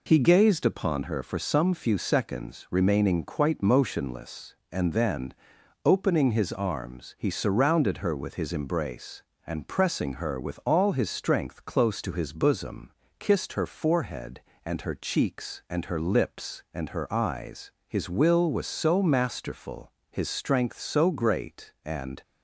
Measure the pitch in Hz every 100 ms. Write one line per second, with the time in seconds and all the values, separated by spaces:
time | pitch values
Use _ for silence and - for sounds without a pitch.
0 | - 156 135 175 220 180 117 - 85 71
1 | 73 73 - 85 - 147 180 175 120 101
2 | - 143 - 62 57 64 - 90 95 104
3 | 104 87 - - 147 160 98 131 127 -
4 | 69 60 58 - - _ _ 92 90 80
5 | 117 73 65 - - _ _ _ 143 190
6 | 190 170 135 110 95 - 98 71 60 64
7 | - - 101 - 110 101 139 165 117 85
8 | 95 71 73 - 78 80 69 85 71 60
9 | - - _ _ - 78 73 - 185 -
10 | 73 67 80 65 73 - - 165 202 135
11 | 113 - - 131 67 - - - 117 -
12 | - 80 73 80 147 123 64 57 57 _
13 | _ _ - 202 - - 85 - 156 170
14 | 107 73 58 67 _ _ 80 85 85 73
15 | - 165 107 - - - _ 90 - 82
16 | 85 113 98 - - - _ 85 76 85
17 | 73 110 104 64 57 55 - _ _ 101
18 | - 90 160 170 170 107 - - 160 185
19 | 185 131 123 - - - - 58 - _
20 | _ - 85 - - 131 123 - - 147
21 | 175 131 113 80 57 - - _ 76 76
22 | 67 67 _ _